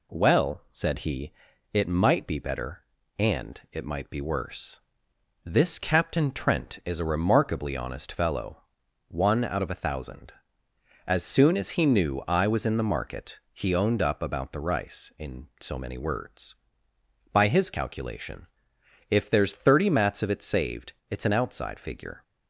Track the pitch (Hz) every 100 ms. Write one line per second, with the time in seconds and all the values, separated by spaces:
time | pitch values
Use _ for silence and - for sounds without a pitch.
0 | _ 82 107 165 71 76 _ - 80 69
1 | 80 65 69 _ _ _ _ 104 90 90
2 | 107 170 - 76 69 67 62 87 _ _
3 | _ - 110 73 55 - _ - 64 71
4 | - 73 71 73 - - - - _ _
5 | _ _ _ _ - 92 180 - - 156
6 | - 170 143 - - 80 - - - 82
7 | 82 78 87 123 151 73 71 67 64 67
8 | - - 85 67 53 - _ _ _ _
9 | _ 82 98 113 123 98 90 87 78 67
10 | 65 - - - _ _ _ _ _ _
11 | - 90 - - 147 190 190 - 151 113
12 | 78 67 - 87 104 110 110 110 110 -
13 | - 101 - - _ - 98 87 107 117
14 | 73 73 78 69 65 76 80 73 50 -
15 | - _ 73 64 - _ - 69 62 64
16 | 76 62 - - - - _ _ _ _
17 | _ _ _ 101 104 160 185 - 64 -
18 | 62 53 - 50 85 _ _ _ _ _
19 | _ 104 - 107 98 - - 147 202 135
20 | 101 - 101 101 - 98 67 58 - _
21 | _ 101 107 104 123 - 52 52 - -
22 | 50 50 _ _